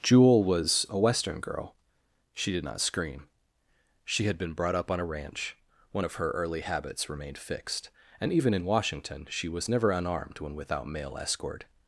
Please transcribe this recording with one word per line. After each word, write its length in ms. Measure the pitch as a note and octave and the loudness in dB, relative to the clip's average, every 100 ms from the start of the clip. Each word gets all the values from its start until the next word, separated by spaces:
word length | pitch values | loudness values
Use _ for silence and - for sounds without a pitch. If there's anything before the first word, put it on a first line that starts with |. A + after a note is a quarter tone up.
Jewel 420 | - B2+ B2+ A#2+ | 8 10 10 8
was 420 | F#2+ F2 D#2+ - - | 6 2 2 0 0
a 80 | G2 | 2
Western 420 | A2 B2+ - E2+ | 2 2 -2 -6
girl. 360 | - - - _ _ _ _ _ _ | -6 -8 -8 _ _ _ _ _ _
She 180 | - - | -6 -2
did 120 | F2+ | -2
not 180 | C#2+ G#1+ | -4 -4
scream. 460 | - - D#2+ C2+ - _ _ _ _ _ _ _ | -2 -2 -6 -8 -18 _ _ _ _ _ _ _
She 220 | - - | -6 0
had 120 | G#2 E2+ | 0 0
been 160 | F2 | -4
brought 220 | D#2+ F2 | -2 0
up 140 | F2+ - | 0 0
on 100 | F2+ | -2
a 60 | |
ranch; 500 | F2 D2+ C#2+ - - - _ _ _ | -2 -6 -8 -8 -10 -10 _ _ _
one 140 | G#2 | -4
of 120 | F2 | -4
her 160 | - E2 | -2 -2
early 300 | - E2+ E2 | -2 -2 -4
habits 480 | D#2 D#2+ C#2+ - - | -2 -4 -4 -8 -6
remained 280 | D2 C#2+ C#2 | -6 -8 -12
fixed, 520 | - - - - - _ - - | -8 -8 -6 -8 -10 _ -20 -6
and 100 | D3 | 0
even 220 | F3 C3 | 2 4
in 120 | F#2+ | 2
Washington 640 | F2 A2 - - - C#2+ D2 | 2 0 0 -6 -10 -12 -8
she 200 | - E2 | -6 -4
was 180 | E2+ - | -4 0
never 240 | A#2+ A2 | 2 4
unarmed 480 | F2+ F2 E2+ C#2 - | 2 0 -2 -4 -10
when 160 | D2+ | -8
without 320 | D2 C#2+ D2 C2 | -8 -4 -4 -4
male 300 | D2+ C#2 C#2 | -8 -8 -8
escort. 460 | D2+ - - - - _ | -6 -4 -6 -8 -16 _